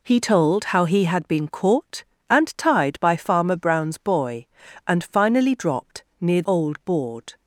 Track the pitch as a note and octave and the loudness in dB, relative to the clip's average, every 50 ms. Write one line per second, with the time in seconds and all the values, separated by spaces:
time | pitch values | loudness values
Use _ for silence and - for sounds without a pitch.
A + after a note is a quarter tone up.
0 | _ - A#3+ A#3+ - - A3 F3 D#3 D3+ F3+ G#3+ - - - F#3 F3+ D#3 F#3 G3+ | _ 2 0 0 2 2 2 4 4 2 0 -2 -2 -2 0 0 0 2 2 0
1 | F#3+ E3 F3+ F3+ D#3+ _ - D3+ D3+ D3 - - - F#3 A3 C#4 - _ - - | 0 0 -2 -4 -2 _ -2 -2 -2 -6 -8 -2 0 0 0 0 -2 _ -18 -18
2 | - _ _ _ _ _ A#3 C#4+ D#4+ - - - - - C#4+ E3+ C#3+ C#3 C#3+ - | -18 _ _ _ _ _ 2 2 2 0 -4 -2 0 2 2 2 2 0 -2 0
3 | - E3+ E3+ E3 - - F#3 F3 F3 F3+ F#3 F3 - E3+ E3 D#3+ D#3 D#3+ D#3+ - | 0 0 0 0 -2 0 0 2 2 0 -2 -2 0 0 0 0 -2 -4 -6 -6
4 | _ G3+ F#3+ D#3 C3+ A#2+ A#2+ A#2 A#2+ _ _ _ - - - - _ - F3+ F3 | _ -2 -2 0 -2 -4 -8 -12 -14 _ _ _ -20 -20 -20 -10 _ -2 -2 -2
5 | - - - G3+ G3+ A3 A#3 C4 B3+ C4+ C4 - - E3 C3+ A#2+ _ _ _ - | -2 -2 0 2 2 2 2 2 2 0 -2 -2 -2 -4 -4 -4 _ _ _ -20
6 | _ _ _ _ F3 E3+ F3 F3+ E3+ G3 F#3+ E3+ D#3+ D3+ D3+ - _ - F3+ D#3 | _ _ _ _ -2 0 0 0 2 0 0 0 0 -2 -4 -8 _ -2 -2 -2
7 | C3 A#2 A#2 A#2 _ - - _ _ | -2 -4 -8 -12 _ -20 -20 _ _